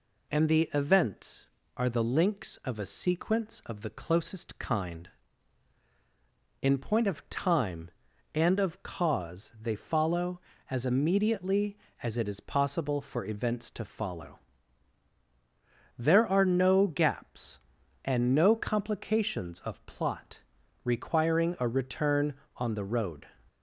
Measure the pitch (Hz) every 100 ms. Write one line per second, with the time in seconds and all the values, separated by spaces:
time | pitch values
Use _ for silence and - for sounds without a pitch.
0 | _ _ _ 147 156 160 160 147 143 190
1 | 123 - - - - _ _ - 127 117
2 | 113 139 190 202 - - - 107 98 -
3 | - 180 - 226 220 - - 104 107 -
4 | - 165 - 92 - - - 110 90 85
5 | 87 _ _ _ _ _ _ _ _ _
6 | _ _ _ _ _ _ 139 135 - 220
7 | 214 156 _ - 190 165 101 82 82 _
8 | _ _ _ 156 170 190 190 - - -
9 | 170 117 85 90 - 110 113 107 - 156
10 | 160 175 180 180 _ - - 131 127 127
11 | 151 196 214 220 185 202 208 202 _ _
12 | 120 113 104 98 - 139 143 - 147 147
13 | - 131 98 104 120 123 - - 107 -
14 | 101 85 80 - _ _ _ _ _ _
15 | _ _ _ _ _ _ _ _ _ -
16 | 120 190 214 196 185 180 185 190 196 147
17 | 156 - - - - - _ _ _ _
18 | - 123 123 139 185 226 - 214 208 202
19 | - 220 208 120 90 85 113 - - -
20 | 151 95 - - _ _ _ _ 123 123
21 | - 160 165 165 165 175 120 127 127 -
22 | 147 143 147 - _ - 117 104 98 117
23 | 98 76 - - - _